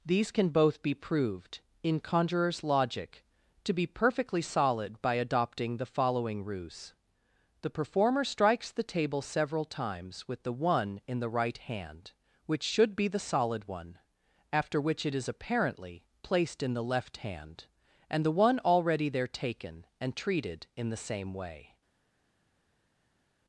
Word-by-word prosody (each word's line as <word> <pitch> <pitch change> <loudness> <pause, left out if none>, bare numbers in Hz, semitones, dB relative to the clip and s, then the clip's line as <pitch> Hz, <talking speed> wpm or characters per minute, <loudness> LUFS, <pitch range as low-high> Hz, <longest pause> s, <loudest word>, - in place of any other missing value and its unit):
These 195 +6 +2
can 210 -6 +3
both 155 -1 +5
be 145 -2 0
proved, 115 - -2 0.2
in 160 -1 +2
conjurer's 170 +1 +1
logic, 135 -5 0 0.4
to 205 - +1
be 180 -1 +1
perfectly 230 -2 +1
solid 115 -8 +1
by 125 +2 +2
adopting 120 -1 0
the 130 - -3
following 120 -6 0
ruse: 95 -6 -10 0.7
The - - -3
performer 210 - +2
strikes 225 -1 +3
the 230 -2 -4
table 150 -4 0
several 155 +2 -1
times 95 - -7
with 125 -1 -7
the 125 - -4
one 125 - +1
in 125 -1 -3
the 120 -1 -2
right 120 +2 0
hand, 95 - -10 0.3
which 155 -1 -1
should 215 -1 +4
be 205 0 +2
the 205 - -2
solid 115 - -1
one, 90 -2 -11 0.5
after 150 0 +1
which 155 +1 -1
it 150 - 0
is 135 -2 -2
apparently 90 - -2 0.2
placed 175 -6 0
in 130 -2 0
the 120 -1 -2
left 125 +1 -2
hand, 80 -7 -11 0.4
and 155 0 0
the 155 - +4
one 225 +8 +6
already 170 -4 +4
there 130 -3 -1
taken 95 - -7
and 130 0 -4
treated 155 - -2
in 120 -1 -4
the 110 - -5
same 95 -1 -6
way. 85 -6 -11
135 Hz, 150 wpm, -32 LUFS, 110-170 Hz, 0.7 s, one